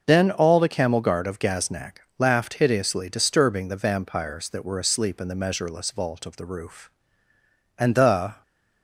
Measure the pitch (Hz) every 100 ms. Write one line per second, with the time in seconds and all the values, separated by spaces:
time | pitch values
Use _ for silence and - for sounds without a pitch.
0 | - 160 185 - 156 170 165 - 127 120
1 | 113 87 95 98 104 92 - 85 65 -
2 | _ _ 127 120 - - 147 107 92 98
3 | 92 113 - 165 135 101 92 95 110 98
4 | 92 90 78 82 - 98 90 95 87 -
5 | 107 90 90 92 95 90 87 82 - -
6 | 87 82 87 - 87 90 82 - - _
7 | _ _ _ _ _ _ _ - 123 117
8 | 131 95 95 - _ _ _ _